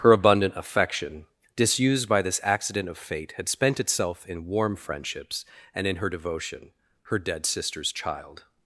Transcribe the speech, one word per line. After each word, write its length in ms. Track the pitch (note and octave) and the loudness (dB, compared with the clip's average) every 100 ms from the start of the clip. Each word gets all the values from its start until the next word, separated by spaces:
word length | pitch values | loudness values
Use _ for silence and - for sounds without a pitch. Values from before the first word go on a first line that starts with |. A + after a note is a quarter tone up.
Her 120 | A#2+ | 10
abundant 440 | G#2+ G#2 G2+ F#2+ F2 | 10 8 6 4 -2
affection, 680 | - G#2+ F#2 - D2 D#2 - _ _ | -4 0 0 -2 -8 -12 -18 _ _
disused 540 | - A2+ - C3 C3+ A2+ | 0 0 2 2 0 2
by 140 | G#2 | 2
this 180 | F#2 F2+ | 2 -2
accident 480 | G2+ G2+ - G2+ F#2 | 0 0 0 -4 -6
of 80 | E2 | -10
fate, 380 | - D#2 D#2 - | -8 -8 -8 -8
had 100 | - | -6
spent 320 | - C3+ C3+ | 0 0 0
itself 460 | B2 - F2+ F2 | -2 0 -2 -4
in 220 | - E2+ E2+ | -10 -10 -2
warm 280 | G#2 G#2+ | 0 0
friendships, 720 | G2+ - D2 C#2+ - - - - - - | -2 -6 -6 -6 -10 -10 -10 -12 -20 -10
and 100 | F#2+ | -4
in 120 | G2 F2 | -2 -2
her 120 | F#2+ | -4
devotion 640 | F2 E2+ D#2+ - - - _ _ _ | -4 -4 -4 -6 -12 -18 _ _ _
her 160 | - G#2+ | -4 -2
dead 260 | F2 D#2+ | -2 -4
sister's 460 | - - - D#2+ D2 | -4 -4 -6 -6 -6
child. 540 | - E2+ C#2+ D2+ D2+ _ _ | -4 -6 -8 -12 -20 _ _